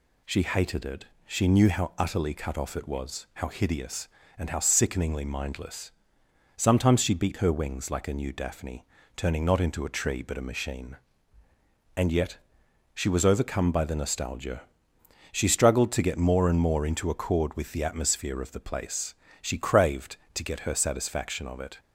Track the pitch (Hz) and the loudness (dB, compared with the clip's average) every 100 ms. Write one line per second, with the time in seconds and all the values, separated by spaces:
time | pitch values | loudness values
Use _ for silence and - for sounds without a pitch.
0 | _ _ - 98 87 98 90 80 69 67 | _ _ -2 0 2 0 0 -2 -6 -10
1 | - _ - - 92 95 104 87 87 - | -14 _ -12 0 6 8 6 4 -4 -2
2 | 87 98 76 73 - 73 69 - 71 67 | -2 0 -2 -4 -6 -6 -6 -8 -6 -8
3 | 67 - - - 80 - 90 78 62 - | -8 -12 -16 -8 -8 -2 -2 -2 -6 -10
4 | - _ _ - 78 80 - - 117 95 | -12 _ _ -12 -8 -2 2 2 2 2
5 | 82 76 71 69 69 69 85 - - _ | 0 -2 -4 -4 -6 -8 -12 -14 -16 _
6 | _ _ _ _ _ - 117 117 127 123 | _ _ _ _ _ -2 4 4 6 4
7 | - 87 98 - 92 76 73 67 - 69 | 4 0 0 2 0 0 -4 -6 -6 -6
8 | - 71 69 65 65 - 69 62 _ _ | -4 -6 -6 -6 -10 -10 -14 -14 _ _
9 | _ - 90 80 82 92 85 76 71 - | _ -4 0 2 2 2 2 -2 -8 -4
10 | - 65 60 65 65 65 - 64 64 64 | -4 -4 -6 -8 -8 -8 -8 -8 -12 -16
11 | _ _ _ - _ _ _ _ _ - | _ _ _ -20 _ _ _ _ _ 0
12 | 90 85 85 - _ _ _ _ _ - | 2 2 0 -6 _ _ _ _ _ -4
13 | 107 87 98 101 - - 90 82 78 78 | 0 4 4 4 2 2 2 2 0 -2
14 | 71 - 65 65 69 60 - _ _ _ | -4 -4 -6 -8 -8 -10 -14 _ _ _
15 | _ _ - - 98 - 117 117 120 - | _ _ -12 -2 2 6 8 8 2 2
16 | 90 80 87 90 90 85 82 78 76 80 | 0 2 4 6 4 4 4 2 0 -2
17 | 82 78 - 87 76 78 73 80 76 80 | -2 -4 0 0 0 -4 -8 -4 -4 -2
18 | 73 - 73 65 64 67 - 65 - - | -2 -2 -4 -6 -8 -12 -8 -8 -6 -10
19 | - _ _ - - 87 - 107 85 67 | -10 _ _ -14 -8 -6 4 6 6 0
20 | - - _ - 82 78 - 73 - 67 | -10 -18 _ -10 -8 -6 -4 -2 -2 -4
21 | - 73 - - 67 64 65 - _ | -6 -6 -6 -10 -10 -10 -14 -16 _